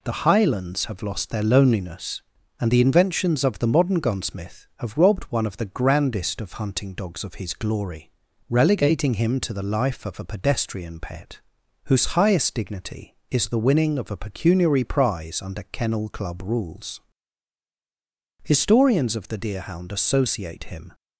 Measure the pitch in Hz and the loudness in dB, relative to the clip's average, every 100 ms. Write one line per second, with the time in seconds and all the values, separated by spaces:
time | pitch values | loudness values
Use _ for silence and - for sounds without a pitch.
0 | - - 156 202 196 104 90 95 - 104 | -6 -2 2 4 2 0 -4 -4 -4 -4
1 | 104 - - 107 110 127 135 110 90 85 | -4 -2 -2 0 4 6 6 4 -2 -10
2 | - - _ _ _ _ 117 123 127 160 | -10 -10 _ _ _ _ 2 4 6 4
3 | 190 - 180 156 135 - 117 143 180 185 | 2 0 0 2 0 0 2 2 2 0
4 | 120 98 - 92 85 - - _ 113 123 | 0 -2 -4 -4 -12 -14 -20 _ -6 4
5 | 185 185 - 117 110 - 104 - 131 147 | 4 4 -2 -2 -2 -4 -8 0 2 2
6 | 143 110 - - - - 104 - 98 92 | 0 -2 -4 -4 -8 -6 -6 -6 -8 -8
7 | 92 - 98 - 92 - 107 110 95 80 | -8 -8 -10 -6 -6 -4 -2 -2 -4 -8
8 | - _ _ _ _ 117 151 208 147 156 | -16 _ _ _ _ 2 4 4 2 2
9 | 143 104 117 131 - 98 98 107 131 - | 0 0 0 0 -2 -4 -2 0 -2 -4
10 | 101 - 82 101 143 139 - 98 85 82 | -10 -10 -8 -2 0 0 -2 -6 -10 -10
11 | - 82 - - _ _ _ _ - 131 | -10 -10 -16 -20 _ _ _ _ 2 2
12 | - 170 208 185 - 113 98 98 - 90 | 4 2 4 4 2 0 -6 -8 -10 -12
13 | - _ _ 123 - 117 117 151 156 143 | -16 _ _ -2 0 2 2 2 2 -2
14 | 107 101 104 - 165 185 170 139 120 - | -6 -8 -8 0 4 4 4 2 0 0
15 | 123 85 82 - 95 95 - - 117 110 | 0 0 -6 -6 -6 -10 -10 -4 -2 -2
16 | 107 - 95 87 92 117 87 - - - | -4 -6 -6 -6 -4 -2 -4 -8 -6 -6
17 | _ _ _ _ _ _ _ _ _ _ | _ _ _ _ _ _ _ _ _ _
18 | _ _ _ _ - 151 - 233 269 196 | _ _ _ _ 0 2 6 6 6 2
19 | 123 107 - 107 107 95 85 87 90 101 | 0 -2 -4 -6 -4 -6 -8 -10 -6 0
20 | - 135 127 - 90 - - 82 82 - | 2 4 2 0 -4 -10 -10 -10 -12 -20
21 | _ | _